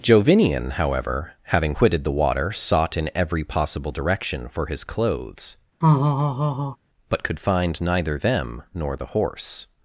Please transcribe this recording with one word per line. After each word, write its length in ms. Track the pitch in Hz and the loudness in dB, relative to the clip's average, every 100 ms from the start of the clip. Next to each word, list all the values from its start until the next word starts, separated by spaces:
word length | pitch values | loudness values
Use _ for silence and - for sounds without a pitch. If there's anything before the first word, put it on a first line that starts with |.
"Jovinian, 720 | - 110 107 202 160 67 60 | 8 6 8 6 4 0 -4
however, 640 | 69 76 65 60 64 85 - | -2 0 0 -4 -6 -8 -16
having 300 | - 87 78 | -2 0 0
quitted 340 | 71 160 82 | 2 2 4
the 60 | 71 | 0
water 420 | 71 71 64 82 | 0 0 0 -2
sought 460 | - - 80 80 85 | -2 2 2 2 -2
in 100 | 78 | -4
every 280 | - 87 85 | -2 -2 -2
possible 480 | 76 85 76 78 71 | -2 -2 0 -2 -4
direction 560 | 71 73 98 - 69 60 | -4 -2 -2 -4 -6 -6
for 200 | - 76 | -6 -4
his 180 | 82 | -4
clothes, 720 | - - 113 65 58 - - - _ _ 160 143 147 139 147 131 147 131 139 127 _ _ _ | -4 -2 -2 -2 -6 -8 -8 -8 _ _ 4 4 4 2 -2 -2 -4 -2 -8 -10 _ _ _
but 160 | - | -6
could 160 | - 82 | -4 -4
find 400 | - 92 87 80 | 0 2 0 0
neither 380 | 85 90 80 73 | 0 0 0 -2
them 460 | 104 120 60 58 - | 0 0 -4 -10 -12
nor 240 | 82 73 69 | -6 -6 -6
the 140 | - | -4
horse. 540 | 110 92 - - - - _ | -2 -2 -4 -4 -4 -6 _